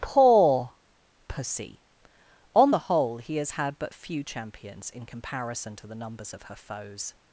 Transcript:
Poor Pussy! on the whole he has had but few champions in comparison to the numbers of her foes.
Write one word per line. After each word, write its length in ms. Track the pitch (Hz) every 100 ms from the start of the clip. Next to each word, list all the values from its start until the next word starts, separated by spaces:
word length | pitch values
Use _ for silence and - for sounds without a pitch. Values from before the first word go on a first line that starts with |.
Poor 680 | - 277 262 226 165 127 123 _ _ _ _ _ -
Pussy! 540 | - 127 - 107 98 _ _ _ _ _ _ _
on 180 | 214 277
the 80 | 185
whole 400 | - 170 127 117
he 180 | 120 156
has 140 | 147
had 260 | - 143 143
but 160 | -
few 300 | - - 151
champions 680 | 139 123 110 - 101 98 -
in 160 | 123 117
comparison 680 | 120 - 135 120 117 110 104
to 100 | 107
the 80 |
numbers 380 | 113 113 113 107
of 120 | -
her 100 | -
foes. 600 | 101 - 104 104 101 - _ _